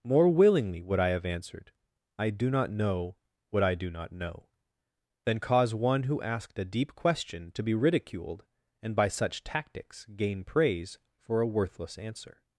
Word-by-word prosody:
More 145 +8 +7
willingly 165 - +6
would 95 +2 -1
I 90 0 +4
have 90 0 -1
answered, 85 0 -7 0.5
"I 110 +1 0
do 115 +4 -1
not 130 -4 +1
know 95 -4 -2 0.3
what 100 -1 +2
I 95 -2 +3
do 90 0 -6
not 85 0 -10
know," 85 -1 -10 0.8
than 115 -1 +1
cause 125 -2 +3
one 130 +4 +2
who 145 +3 -1
asked 115 -2 -6
a 95 - -3
deep 125 +10 -3
question 85 - -1
to - - -5
be 110 +1 0
ridiculed 155 +8 0 0.4
and 110 -1 -6
by 105 -1 +4
such - - -3
tactics - - -8
gain 100 -3 -4
praise 95 - 0 0.2
for 115 0 -1
a 115 - +2
worthless 95 -6 -3
answer. 110 0 -12
110 Hz, 170 wpm, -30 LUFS, 90-125 Hz, 0.8 s, More